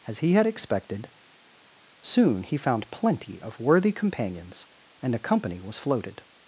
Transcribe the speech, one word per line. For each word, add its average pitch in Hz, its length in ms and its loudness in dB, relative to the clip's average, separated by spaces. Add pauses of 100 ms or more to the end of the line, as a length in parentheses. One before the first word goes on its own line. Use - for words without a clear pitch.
As 110 120 -10
he 170 140 4
had 214 140 6
expected, 110 640 -4 (920)
soon 135 400 4
he 147 140 -4
found 117 340 0
plenty 123 500 -2
of - 180 -14
worthy 180 340 4
companions, 92 720 -4 (340)
and 127 140 0
a 117 40 -2
company 92 420 -2
was 92 180 -10
floated. 107 440 -4 (240)